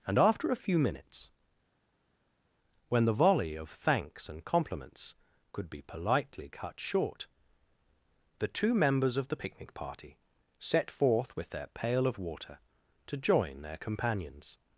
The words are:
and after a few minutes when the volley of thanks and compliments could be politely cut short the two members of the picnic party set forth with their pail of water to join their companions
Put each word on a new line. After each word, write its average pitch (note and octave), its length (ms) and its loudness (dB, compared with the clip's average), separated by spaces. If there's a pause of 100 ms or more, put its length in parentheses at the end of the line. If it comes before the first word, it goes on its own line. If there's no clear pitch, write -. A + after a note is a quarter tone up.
and G2+ 100 2
after A3 340 4
a A#3+ 100 -2
few F3 180 2
minutes F2+ 520 -2 (1600)
when A#2 160 4
the A2 120 2
volley B2 380 4
of D#2+ 140 -8
thanks - 600 -2
and F2+ 160 -10
compliments - 680 -2 (360)
could F#2+ 180 -6
be D2 120 -10
politely G2 680 -2
cut E2 320 -10
short - 480 -2 (1120)
the G#2+ 80 0
two A#3 280 0
members C3+ 420 4
of C3 120 -4
the - 80 -4
picnic - 380 -10
party - 440 -10 (420)
set - 320 0
forth B2+ 460 2
with - 140 -8
their D2 160 -6
pail B2+ 400 0
of A#2+ 120 -2
water D#2 400 -8 (480)
to C#3+ 100 -6
join G2+ 440 2
their D#2 160 -8
companions G2+ 840 -4 (180)